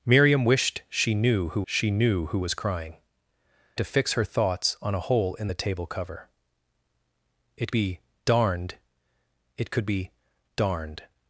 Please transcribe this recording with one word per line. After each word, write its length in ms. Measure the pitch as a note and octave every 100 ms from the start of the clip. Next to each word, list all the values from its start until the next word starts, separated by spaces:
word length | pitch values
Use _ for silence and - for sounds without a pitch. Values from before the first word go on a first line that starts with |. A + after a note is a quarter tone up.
Miriam 400 | - C3 C#3+ C#3+
wished 360 | A#2 B2+ - - _
she 240 | - -
knew 360 | G#2 A#2+ G#2+ E2+
who 120 | G#2
she 240 | F#2+ - A2
knew 380 | G2+ A#2+ F#2+ E2
who 120 | G2+
was 160 | F2+
crying. 420 | - G#2+ F2+ D#2+ D#2+ _ _ _ _ _ _ _ -
To 80 |
fix 280 | - C#3 -
her 120 | -
thoughts 520 | G#2 - G2+ F2+ - -
on 140 | G#2
a 60 | G2
hole 340 | - B2 F#2+
in 140 | - G#2
the 80 |
table 320 | F2 G#2 F2+ E2
cover. 420 | - E2+ E2 - _ _ _ _ _ _ _ _ _ _ _ _ -
"It 180 | A#2+
be 300 | A#2 G2 F2+ _ _
darned.... 500 | - A#2 A2 F2 F2+ - _ _ _ _ _ _ _ -
It 140 | A2+
could 140 | -
be 260 | G#2 G2 F#2 _ _ _ _ -
darned." 460 | G2+ F2 D#2 D#2 - _